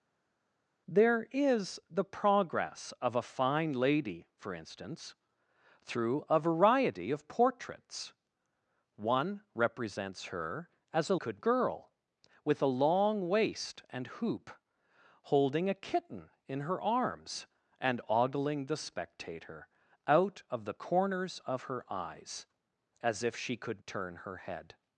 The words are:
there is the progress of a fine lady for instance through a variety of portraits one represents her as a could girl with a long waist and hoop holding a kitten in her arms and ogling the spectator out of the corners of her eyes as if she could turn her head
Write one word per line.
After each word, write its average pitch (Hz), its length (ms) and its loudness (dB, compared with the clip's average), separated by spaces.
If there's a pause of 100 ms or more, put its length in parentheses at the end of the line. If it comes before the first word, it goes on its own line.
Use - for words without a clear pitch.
(880)
there 220 440 6
is 262 480 2 (100)
the 180 140 0
progress 180 1000 0
of 120 140 0
a 117 80 2
fine 147 480 0
lady 127 540 0 (100)
for 98 180 -10
instance 87 640 -12 (680)
through 120 480 0
a 156 100 6
variety 165 720 4
of 147 180 -4
portraits - 880 -2 (800)
one 131 480 0 (120)
represents 107 680 -2
her 92 440 -6 (240)
as 156 160 0
a 190 60 4
could 117 280 -4
girl 226 560 0 (520)
with 147 160 2
a 143 80 4
long 180 580 2
waist 175 640 0
and - 180 -8
hoop - 440 -4 (760)
holding 147 460 2
a 190 40 -2
kitten 104 540 -4 (180)
in 135 140 -6
her 160 200 -4
arms 208 680 -2 (320)
and 123 300 0
ogling 139 580 2
the 151 100 -2
spectator 82 920 -10 (400)
out 180 420 4
of 117 140 -6
the 107 100 -6
corners 185 720 -2
of 131 180 -4
her 123 280 -8
eyes - 560 -10 (520)
as 113 220 0
if 120 140 -2
she - 200 -4
could 107 320 -10
turn 90 300 -6
her 92 200 -10
head 82 380 -10 (220)